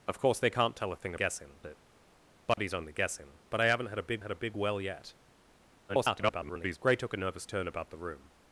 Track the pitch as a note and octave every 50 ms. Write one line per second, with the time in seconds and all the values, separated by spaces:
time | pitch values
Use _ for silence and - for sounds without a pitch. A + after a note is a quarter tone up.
0 | _ - G2 - - C3 A2+ - - A#2 - B2 A#2 A2+ A2+ - A2 F#2+ F2 -
1 | - F#2+ E2+ E2 G2 F2+ - - D#2 C#2 C#2+ D2 - D#2 D2+ - - _ _ _
2 | - _ _ _ _ _ _ _ _ - A#2 G#2+ G#2 F2+ F#2+ F2+ E2 D#2 D2+ -
3 | G2 F2 - - D2+ C#2+ C#2+ - - - - A2 A2+ A#2 A#2 B2 B2 G#2+ G#2 G#2+
4 | F#2 - A#2 G#2+ G2+ G#2 G#2 - A#2+ A2+ G#2 G#2 G2+ G#2 G#2 G2 F#2+ F#2+ F#2 -
5 | - - - _ - - _ _ _ - - _ _ _ - _ _ - G2 A2
6 | A#2 B2+ G2 - G2 - - F2 D#2 C#2+ F2 E2+ E2+ F#2+ E2 - - C3 B2+ B2
7 | B2+ A2+ - G2 F#2 F#2+ F2 F#2 - - - G2 F#2 F2 - E2+ D#2+ - - D#2+
8 | F2 F2 D2+ C#2 C#2 - _ _ _ _